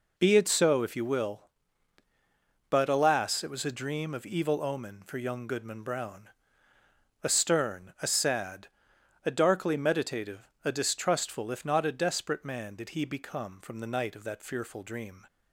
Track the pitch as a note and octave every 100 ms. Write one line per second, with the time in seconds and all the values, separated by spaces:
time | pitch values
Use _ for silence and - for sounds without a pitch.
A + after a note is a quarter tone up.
0 | _ _ F#3+ G#3 G3 - E3 C3+ A#2 B2+
1 | A#2 C3+ G#2+ G#2 _ _ _ _ _ _
2 | _ _ _ _ _ _ _ C#3 C3+ C#3
3 | D3+ C#3+ G#2 - D#3+ C#3 C#3+ B2 C3+ D3+
4 | D#3 C3+ G3+ F3+ D3+ D3+ D3 C#3 G#2+ G2+
5 | - C3 B2 B2 A#2+ B2 A2 A2 A2 B2
6 | A2 G2 A2 _ _ _ _ _ _ _
7 | _ _ - - - E3 B2 F#2 F#2 -
8 | - - D3+ A#2+ F#2+ F#2+ G2+ _ _ _
9 | _ _ E3 C3+ D#3+ F#3 F3 D3+ D3 D#3+
10 | - A#2+ G#2 G2 _ _ C#3+ C3+ - -
11 | - E3 - - A2 B2 D3 D3+ D#3 B2+
12 | E3+ - - D3 C#3+ B2 G#2+ G2+ A#2 D#3+
13 | C#3 C#3 - D3 G#2 F#2+ - A2+ A2+ B2
14 | A#2 G#2 G#2+ G#2+ - B2+ A2+ A2 G2+ A#2
15 | G#2+ F#2 - _ _